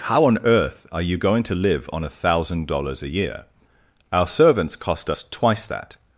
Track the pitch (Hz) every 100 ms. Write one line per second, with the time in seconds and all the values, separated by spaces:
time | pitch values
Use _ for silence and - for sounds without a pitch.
0 | - 131 147 110 120 117 73 - - 85
1 | 87 90 98 113 113 90 98 76 69 82
2 | 76 - 90 85 80 85 73 71 69 67
3 | 69 85 85 - - _ _ _ _ _
4 | _ 90 90 - 160 117 82 - - 80
5 | - 76 - - 120 104 - 50 - -
6 | _